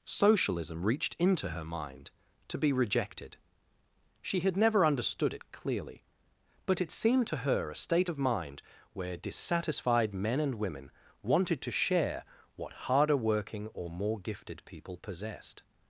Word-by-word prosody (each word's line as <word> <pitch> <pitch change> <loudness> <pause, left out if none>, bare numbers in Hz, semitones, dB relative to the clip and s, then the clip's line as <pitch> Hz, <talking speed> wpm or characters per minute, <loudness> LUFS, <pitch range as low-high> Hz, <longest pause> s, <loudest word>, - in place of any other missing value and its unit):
Socialism 90 - +3
reached 115 +8 0
into 175 - +3
her 80 +1 -6
mind, 75 -4 -8 0.4
to - - -4
be 150 -2 +2
rejected. 125 -6 -1 0.8
She 185 - 0
had 190 +1 0
never 215 -5 +5
understood 140 -6 +1
it - - -14
clearly, - - -5 0.6
but 190 -1 +2
it 165 - -2
seemed 240 +1 +3
to 155 - -2
her 125 - 0
a 75 - -9
state 175 +1 +2
of 165 -4 -3
mind 95 - -1 0.3
where 90 -1 -5
dissatisfied 125 - +1
men 110 +9 0
and 140 -5 -1
women 75 -11 -5 0.3
wanted - - +2
to - - -3
share - - +1 0.3
what - - -8
harder 145 +3 +3
working 105 -3 -1
or 85 - -7
more 105 +6 -2
gifted 100 +1 -8
people 90 - -11
possessed. 100 +4 -9
110 Hz, 145 wpm, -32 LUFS, -, 0.8 s, never